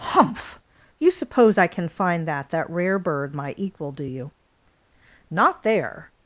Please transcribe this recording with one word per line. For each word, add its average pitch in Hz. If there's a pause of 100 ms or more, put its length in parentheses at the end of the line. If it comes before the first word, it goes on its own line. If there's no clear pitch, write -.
"Humph! - (380)
You 330
suppose 233
I 180
can 175
find 170
that 143
that 165
rare 180
bird, 143
my 143
equal, 180
do 139
you?" 131 (1000)
"Not 262
there." 196 (140)